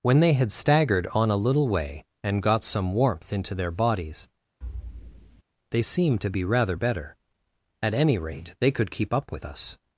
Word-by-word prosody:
When 125 +3 +5
they 165 0 +6
had 130 -6 +1
staggered 145 - +3
on 110 +1 +2
a 105 - +2
little 130 +8 +2
way 80 -8 -4 0.2
and 100 -1 -1
got 110 +2 +2
some 95 -4 -1
warmth 115 -7 0
into 100 -2 -4
their 95 -2 -4
bodies, 90 -4 -2 1.4
they 115 - +1
seemed 140 - +3
to 100 - -2
be 95 -1 -3
rather 110 -1 +1
better 120 +8 -4 0.7
at 110 0 -1
any 145 0 +3
rate, 80 +1 -10
they 130 +2 +4
could 115 -7 -2
keep - - -5
up - - -2
with - - -10
us. - - -9
110 Hz, 180 wpm, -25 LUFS, 95-125 Hz, 1.4 s, they